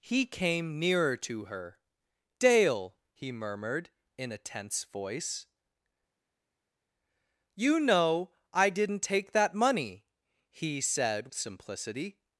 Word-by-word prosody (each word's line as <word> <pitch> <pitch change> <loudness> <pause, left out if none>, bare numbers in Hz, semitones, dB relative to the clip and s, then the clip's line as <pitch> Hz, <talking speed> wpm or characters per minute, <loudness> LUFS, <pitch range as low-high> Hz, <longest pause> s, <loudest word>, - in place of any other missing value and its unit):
He 255 +2 +1
came 170 -7 -2
nearer 175 -5 +3
to 110 -4 -7
her. 95 -4 -11 0.6
"Dale!" 225 - +5 0.2
he 135 -2 -9
murmured 110 +8 -6 0.3
in 130 -2 -7
a 105 - -8
tense 105 0 -5
voice. 100 -1 -6 2.1
"You 290 +9 +3
know 175 - +3 0.2
I 190 +2 +6
didn't 205 +1 -1
take 195 +1 0
that 210 -2 +4
money!" 160 - +1 0.4
he 150 -4 -5
said 110 +1 0
simplicity. 115 - -7
165 Hz, 105 wpm, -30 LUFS, -, 2.1 s, I